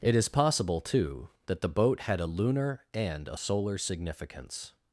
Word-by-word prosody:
It 120 0 +5
is 115 -1 +5
possible, 145 - +3
too, 70 -5 -1 0.2
that - - -3
the - - 0
boat 120 +5 +3
had 100 -4 0
a 85 - -1
lunar 130 +10 0
and 85 -10 -3
a - - -8
solar 100 0 -1
significance. 85 -4 -6
100 Hz, 170 wpm, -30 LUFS, 85-120 Hz, 0.2 s, It